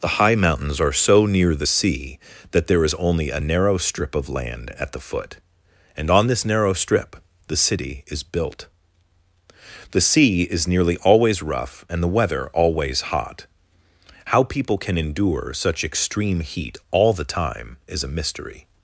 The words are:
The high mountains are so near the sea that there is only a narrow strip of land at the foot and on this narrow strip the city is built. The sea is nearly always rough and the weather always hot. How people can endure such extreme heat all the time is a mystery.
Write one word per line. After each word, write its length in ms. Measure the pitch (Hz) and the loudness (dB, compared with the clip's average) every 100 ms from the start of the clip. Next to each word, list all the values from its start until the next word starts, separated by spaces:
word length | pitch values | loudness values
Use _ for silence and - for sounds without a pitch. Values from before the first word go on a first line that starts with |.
The 180 | 85 - | -2 2
high 140 | 104 | 2
mountains 480 | 113 87 69 71 71 | 4 2 0 -4 0
are 120 | 73 | 0
so 340 | - - 101 107 | 2 6 6 6
near 260 | 95 87 | 4 2
the 140 | 73 | 2
sea 540 | 78 - 101 69 69 - - - - | -2 0 0 -2 -8 -16 -20 -20 -2
that 160 | 90 85 | -2 2
there 160 | 87 | 2
is 100 | 80 | 2
only 360 | 80 87 85 76 | 0 0 0 -2
a 100 | 69 | -4
narrow 400 | 73 85 101 92 | -2 0 2 0
strip 360 | - - 73 | -2 -6 -4
of 140 | 76 65 | -4 -4
land 460 | 65 60 58 58 - | -6 -6 -10 -12 -10
at 140 | 67 | -10
the 60 | 65 | -10
foot 380 | - - - - _ _ _ _ _ - | -8 -8 -8 -18 _ _ _ _ _ -6
and 140 | 80 | 4
on 160 | 92 120 | 4 4
this 180 | 117 | 0
narrow 300 | 110 107 101 | 0 2 2
strip 420 | 92 - 104 - - _ _ - | 0 0 0 0 -18 _ _ -8
the 80 | |
city 480 | - - 95 67 67 - | -2 -2 -2 -6 -12 -10
is 140 | 69 | -12
built. 460 | - 85 80 - - _ _ _ _ _ _ _ _ _ - - - | -6 -6 -6 -8 -20 _ _ _ _ _ _ _ _ _ -20 -20 -4
The 100 | - | 0
sea 400 | - 160 135 87 | 2 4 4 4
is 240 | 87 87 85 | 0 -2 0
nearly 300 | 90 87 85 | 2 2 2
always 360 | 92 110 117 95 | 6 6 6 0
rough 440 | 76 64 - - - | -4 -6 -6 -12 -8
and 140 | 87 | -2
the 100 | 87 | 0
weather 360 | 104 101 71 65 | 0 0 -2 -4
always 680 | - 85 78 71 65 - | 2 2 2 -2 -4 -4
hot. 320 | 71 - - - _ _ _ _ _ - - | -4 -6 -14 -20 _ _ _ _ _ -20 -20
How 180 | - 120 | 0 0
people 340 | 131 143 123 101 | 2 -2 -2 -2
can 200 | - 85 | -2 -2
endure 560 | 78 76 101 73 - | -2 -2 0 -2 -6
such 320 | 65 87 80 | -4 -2 -2
extreme 560 | 80 - - 104 104 90 | -6 -4 -4 -2 -2 -2
heat 360 | 76 - 78 - _ | -4 -8 -10 -12 _
all 220 | 90 110 | 4 4
the 180 | 95 71 | 4 -4
time 460 | 90 76 53 57 - - | -4 -4 -6 -14 -20 -12
is 160 | 78 | -8
a 60 | 67 | -6
mystery. 580 | 71 - - 53 - _ _ | -6 -6 -8 -14 -16 _ _